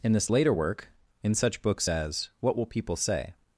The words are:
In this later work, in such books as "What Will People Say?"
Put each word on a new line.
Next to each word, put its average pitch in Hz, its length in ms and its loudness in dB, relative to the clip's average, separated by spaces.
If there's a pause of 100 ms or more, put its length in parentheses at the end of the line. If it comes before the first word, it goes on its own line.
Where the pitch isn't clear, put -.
In 110 100 4
this 104 180 2
later 135 240 4
work, 85 380 -2 (340)
in 107 100 2
such 113 280 0
books 104 280 0
as 78 440 -4 (100)
"What 123 160 0
Will 117 100 -2
People 107 300 -4
Say?" - 380 -4 (240)